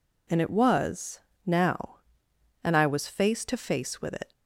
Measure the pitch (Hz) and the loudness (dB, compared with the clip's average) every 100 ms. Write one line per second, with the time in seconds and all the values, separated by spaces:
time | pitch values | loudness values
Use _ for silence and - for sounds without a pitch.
0 | _ _ _ 165 160 196 254 165 - - | _ _ _ 0 0 2 4 4 0 -6
1 | - - _ _ - 170 180 - - - | -12 -14 _ _ 0 2 2 0 -8 -16
2 | _ _ _ _ _ _ 170 165 151 143 | _ _ _ _ _ _ 0 2 2 0
3 | - - 202 226 - 247 - 143 127 - | -6 0 0 0 -6 -8 -2 -4 -4 -8
4 | - - - _ | -8 -8 -12 _